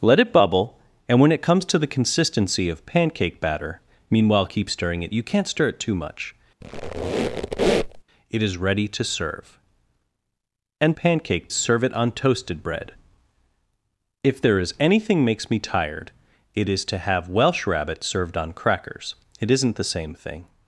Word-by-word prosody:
Let - - +7
it - - +4
bubble - - +4 0.3
and 120 0 +5
when 145 +3 +8
it 160 - 0
comes 175 +3 +4
to 185 +1 +3
the 150 -4 0
consistency 115 - +1
of 80 -1 -9
pancake 160 - 0
batter 75 -2 -4 0.3
(meanwhile 110 -3 +4
keep 100 +2 -4
stirring 85 0 -3
it, 85 - -8
you 115 +2 -1
can't 200 - -1
stir 155 - +1
it - - -6
too 110 - -2
much!) 90 - -7 1.9
it 115 -1 -2
is 95 -4 -1
ready 100 +3 0
to 105 - -4
serve. - - -5 1.2
And 155 +1 +4
pancake 160 - 0
serve 120 0 +2
it 130 - +1
on 120 +1 0
toasted 125 - -1
bread. - - -7 1.3
If 135 -1 +1
there 100 -6 +4
is 90 - -4
anything 195 0 +4
makes 110 -3 -1
me 115 - +1
tired, - - -4 0.4
it 105 -1 -1
is 100 0 0
to 100 - -4
have 90 -1 -2
Welsh 90 - +2
Rabbit - - -3
served 90 -3 -3
on 80 0 -5
crackers, - - -3 0.2
it 110 - -3
isn't 130 -3 +3
the - - -5
same 80 -3 -4
thing. 85 0 -13
110 Hz, 160 wpm, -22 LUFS, 90-140 Hz, 1.9 s, when